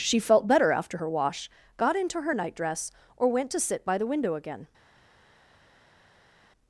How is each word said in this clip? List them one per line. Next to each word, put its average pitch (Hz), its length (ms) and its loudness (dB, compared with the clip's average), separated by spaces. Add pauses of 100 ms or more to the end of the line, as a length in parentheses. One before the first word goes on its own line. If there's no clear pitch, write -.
She - 180 2
felt 214 280 4
better 254 240 4
after - 260 -4
her 160 140 -4
wash, 143 420 -2 (260)
got 285 200 0
into 349 240 -4
her 302 120 -2
nightdress, 170 600 -4 (260)
or 247 100 2
went 254 240 0
to 330 80 -2
sit - 240 -2
by 190 140 0
the 214 80 0
window 240 300 -2
again. 147 320 -10 (2000)